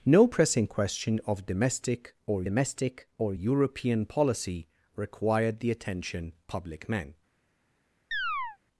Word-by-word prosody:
No 175 - +10
pressing 160 - +4
question 105 +2 -1
of 100 -2 -2
domestic 120 +4 -1
or 100 -4 -1
domestic 130 +5 -1
or 110 -3 -1
European 120 +1 +1
policy 105 - 0 0.3
required 110 +2 0
the 120 -1 +1
attention 90 -6 -6 0.2
public 85 -4 -9
men. 90 -9 -4
110 Hz, 100 wpm, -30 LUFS, 95-125 Hz, 0.3 s, No